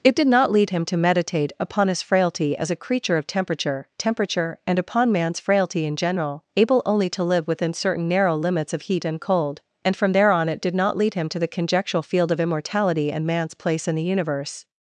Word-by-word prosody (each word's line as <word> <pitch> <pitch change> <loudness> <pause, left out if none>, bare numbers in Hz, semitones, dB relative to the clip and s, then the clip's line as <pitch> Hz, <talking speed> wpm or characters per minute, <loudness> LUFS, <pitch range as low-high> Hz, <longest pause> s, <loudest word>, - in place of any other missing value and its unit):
It 260 - +7
did 315 - +3
not 255 -1 +5
lead 205 -2 +4
him 175 -2 -1
to 180 +1 -2
meditate 170 -3 +1
upon 200 -1 0
his 180 -3 0
frailty 170 -5 +1
as 160 +2 -3
a - - 0
creature 215 -1 -1
of 155 -1 -4
temperature 160 -8 -3
temperature, 195 -7 -1
and 180 0 +1
upon 235 +6 +1
man's 170 -3 0
frailty 185 -4 +1
in 150 0 -3
general, 160 -3 -2
able 245 +4 +5
only 205 -2 +2
to 180 +1 -2
live 175 -2 +1
within 165 0 -1
certain 170 -1 -2
narrow 180 -1 +3
limits 165 -1 -2
of 160 -2 -4
heat 180 -1 -2
and 160 -1 -4
cold; 155 -7 -1 0.2
and 190 +1 +2
from 200 -2 +1
there 205 +1 +6
on 165 -3 +2
it 160 - -4
did 180 -1 -2
not 185 +2 +1
lead 210 0 0
him 165 -3 -2
to 170 +2 -5
the 165 -1 -2
conjectural 180 0 0
field 175 +2 0
of 170 - 0
immortality 165 -1 0
and 155 +1 -4
man's 165 0 -2
place 165 -1 -3
in 165 - 0
the 160 - -2
universe. 160 -6 -3
175 Hz, 220 wpm, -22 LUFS, 160-195 Hz, 0.2 s, It